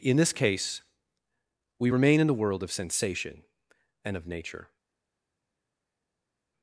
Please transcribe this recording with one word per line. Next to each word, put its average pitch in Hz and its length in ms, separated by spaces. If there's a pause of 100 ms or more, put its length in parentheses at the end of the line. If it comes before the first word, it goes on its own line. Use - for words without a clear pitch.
In 131 160
this 160 160
case - 480 (960)
we 123 140
remain 139 320
in 160 60
the 135 120
world 98 240
of 90 80
sensation 87 720 (600)
and 101 100
of 85 120
nature. - 440 (1900)